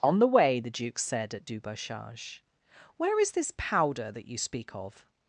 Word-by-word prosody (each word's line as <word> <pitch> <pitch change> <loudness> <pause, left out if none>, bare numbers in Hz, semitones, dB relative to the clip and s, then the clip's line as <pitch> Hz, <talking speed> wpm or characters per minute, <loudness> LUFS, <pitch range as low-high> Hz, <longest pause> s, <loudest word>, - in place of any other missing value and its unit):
On 190 - +5
the 240 - +8
way 230 - +6
the 120 0 -8
duke 120 0 -6
said 110 0 -2
at - - -10
Du 110 -2 -9
Bouchage, 110 +2 -10 0.5
"Where 400 +6 +1
is 405 -1 +4
this 345 -6 -1
powder 140 -9 +1
that 115 -3 -13
you 120 0 -10
speak 115 +1 -5
of?" 95 -1 -12
120 Hz, 195 wpm, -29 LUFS, -, 0.5 s, the